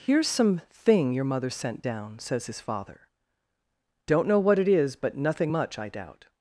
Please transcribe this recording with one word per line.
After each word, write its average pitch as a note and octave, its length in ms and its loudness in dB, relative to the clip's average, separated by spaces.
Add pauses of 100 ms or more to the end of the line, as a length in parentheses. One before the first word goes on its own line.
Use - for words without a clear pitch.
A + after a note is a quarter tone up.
"Here's D4+ 240 2
some G#3 300 2 (140)
thing E3 420 2
your C3 120 -2
mother C3 260 -2
sent - 320 -8
down," A2 380 -6
says - 260 -6
his - 160 -12
father. - 480 -10 (960)
"Don't D#3 240 2
know G#3 100 4
what G3 180 4
it F#3+ 100 2
is, D3 280 2
but - 220 -6
nothing D#3 360 -2
much, D#3 280 -4
I G#2+ 100 -10
doubt." F#2 380 -14 (140)